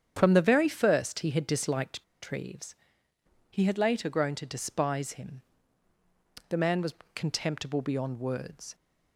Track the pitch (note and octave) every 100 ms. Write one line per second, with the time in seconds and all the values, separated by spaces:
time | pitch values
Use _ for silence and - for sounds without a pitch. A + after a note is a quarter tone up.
0 | _ - F#3 F#3 E3+ C4 D#4+ - A3 D3
1 | - - D#3+ C#3+ D3 D3 - C3 C3+ -
2 | _ _ - - - - - - _ _
3 | _ _ _ _ _ - F#3+ G3+ G#3+ A#3
4 | D#3 D3 C#3+ C#3+ C3+ C3 - - C#3+ C#3
5 | C#3 - - C3 _ _ _ _ _ _
6 | _ _ _ - _ E3+ E3 F3+ E3+ -
7 | - - D#3+ - E3 D3+ C3+ C#3+ C3+ C3+
8 | C3 A#2+ B2+ B2+ - - - - _ _
9 | _